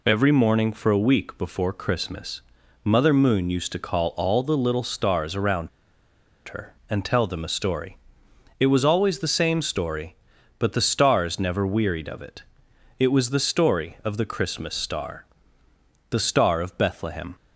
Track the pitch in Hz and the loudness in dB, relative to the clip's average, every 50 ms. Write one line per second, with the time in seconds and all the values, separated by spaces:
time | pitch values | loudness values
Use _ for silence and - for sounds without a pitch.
0 | _ 113 110 107 131 143 147 135 117 110 110 113 110 110 107 - - 110 104 101 | _ 2 2 4 4 4 6 6 4 4 4 2 2 0 -2 0 2 2 2 4
1 | 104 123 139 104 - - - - 92 87 - - 90 90 98 - - - 92 82 | 4 4 2 2 0 -6 -8 -8 -8 -6 -4 -4 -4 -4 -4 -4 -4 -4 -2 -2
2 | - - - - - - - - _ _ _ _ _ _ _ _ _ 101 107 120 | -4 -8 -10 -12 -10 -12 -14 -14 _ _ _ _ _ _ _ _ _ 2 4 4
3 | 139 160 143 139 139 131 110 98 90 87 90 90 - - - 85 - - - 87 | 4 6 4 6 6 4 4 2 2 0 -2 -2 -4 -6 -8 -8 -6 -2 -2 0
4 | 85 82 - 85 87 92 104 123 131 143 156 139 123 123 123 123 120 - - - | 0 0 -2 -2 0 0 0 0 0 0 0 0 0 0 0 -2 -4 -6 -6 -2
5 | - 101 92 82 78 78 87 98 98 101 95 87 82 82 _ _ _ _ _ _ | 0 0 0 0 -2 -4 -4 -2 -2 0 -2 -2 -4 -8 _ _ _ _ _ _
6 | _ _ _ _ _ _ _ _ _ - - 87 - - _ _ _ _ 110 101 | _ _ _ _ _ _ _ _ _ -14 -12 -12 -12 -14 _ _ _ _ -4 -4
7 | 95 - - 123 113 90 92 82 82 82 - - - 98 85 78 85 92 - - | -2 0 0 0 0 0 -2 -6 -6 -6 -6 -4 -2 -2 -2 -4 -8 -12 -16 -20
8 | _ - _ _ _ _ _ _ _ - _ _ 135 135 135 131 127 147 165 185 | _ -20 _ _ _ _ _ _ _ -20 _ _ 2 4 4 4 4 4 2 4
9 | 202 202 165 - - 151 - - 170 165 165 165 - - - 98 87 82 80 78 | 2 0 0 -2 -4 -4 0 0 0 0 0 0 -2 -2 -4 -4 -4 -2 -4 -6
10 | 78 82 - _ _ _ _ _ _ _ _ _ 120 110 - 120 110 - - - | -8 -10 -16 _ _ _ _ _ _ _ _ _ -2 0 0 0 0 0 2 2
11 | 143 139 123 98 87 85 - - 98 90 87 101 98 95 98 110 110 98 87 80 | 4 4 4 2 0 -2 -4 -2 -2 -2 0 0 -2 0 0 0 0 0 -2 -4
12 | 76 - - - - - _ - - _ _ _ _ _ _ _ _ _ _ _ | -6 -10 -12 -12 -14 -16 _ -20 -20 _ _ _ _ _ _ _ _ _ _ _
13 | 131 127 139 135 123 120 135 139 - - - - 170 143 98 85 78 85 - - | 2 4 4 2 2 2 -2 -2 -2 0 0 2 2 2 2 0 -2 -6 -12 -8
14 | _ 110 104 107 113 - - - 101 - - - 80 80 - - - - 87 78 | _ -6 -2 -2 -4 -4 -2 -4 -4 -4 -4 -8 -8 -8 -6 -8 -6 -6 -6 -8
15 | 67 - - - - _ _ _ _ _ _ _ _ _ _ _ _ _ _ _ | -6 -8 -12 -16 -20 _ _ _ _ _ _ _ _ _ _ _ _ _ _ _
16 | _ _ - 113 - - - 143 117 95 85 82 87 90 _ - 110 90 - - | _ _ -2 -2 -2 0 2 4 4 4 2 0 -2 -6 _ 0 0 0 0 -4
17 | - 82 80 80 78 87 92 _ _ _ _ | -10 -8 -8 -8 -12 -12 -14 _ _ _ _